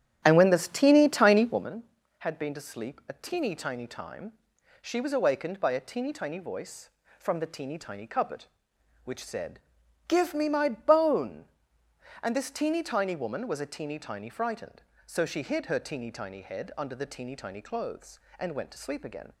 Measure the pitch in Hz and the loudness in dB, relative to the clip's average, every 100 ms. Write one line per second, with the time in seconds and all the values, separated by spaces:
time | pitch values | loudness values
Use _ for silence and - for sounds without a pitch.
0 | _ _ 156 165 190 175 - - 277 294 | _ _ 8 10 10 6 2 4 8 10
1 | 294 - 208 208 233 107 101 208 - _ | 8 8 8 8 6 0 -4 -10 -14 _
2 | _ _ 170 160 151 143 - 127 117 - | _ _ -8 -4 -6 -6 -10 -8 -8 -10
3 | - - - 359 262 160 147 123 120 - | -16 -16 -8 -4 -2 -4 -6 -6 -10 -10
4 | 85 - 208 _ _ _ _ _ - 233 | -12 -12 -14 _ _ _ _ _ -6 -4
5 | 277 269 170 131 160 196 143 127 - 247 | -2 2 4 2 -4 -2 0 0 -4 -6
6 | 262 294 151 175 160 92 180 - - _ | -6 -6 -6 -6 -8 -8 -8 -16 -20 _
7 | _ _ - 170 160 - 135 165 - 101 | _ _ -2 -2 -4 -6 -8 -8 -10 -12
8 | 113 269 - 76 - _ _ _ _ _ | -4 -2 -2 -6 -14 _ _ _ _ _
9 | - 127 - 107 80 - _ _ _ _ | -10 -10 -8 -8 -8 -12 _ _ _ _
10 | - 349 330 294 302 294 294 226 - 311 | 0 0 2 -2 -2 0 0 0 6 6
11 | 320 226 117 76 - _ _ _ _ _ | 6 2 -2 -10 -20 _ _ _ _ _
12 | - - 233 240 262 - 302 330 320 220 | -20 -8 -2 -2 -4 -4 -2 -2 -2 -2
13 | 196 170 113 127 240 147 143 - 147 151 | -2 -2 -4 -4 -4 -6 -6 -8 -8 -8
14 | - 104 107 - 233 214 - - _ _ | -8 -10 -10 -4 -4 -4 -12 -20 _ _
15 | - - 160 165 135 311 - 135 - 143 | -6 -2 -2 -2 -4 -4 -2 -4 -2 -8
16 | 117 - 98 98 - 95 - - 139 127 | -8 -10 -10 -10 -10 -10 -8 -8 -8 -6
17 | 139 - 123 135 98 98 - 233 156 - | -10 -8 -12 -10 -10 -12 -8 -6 -6 -10
18 | - - _ - 180 139 98 - - 285 | -16 -20 _ -10 -6 -6 -8 -12 -8 -8
19 | 127 85 - _ | -8 -14 -16 _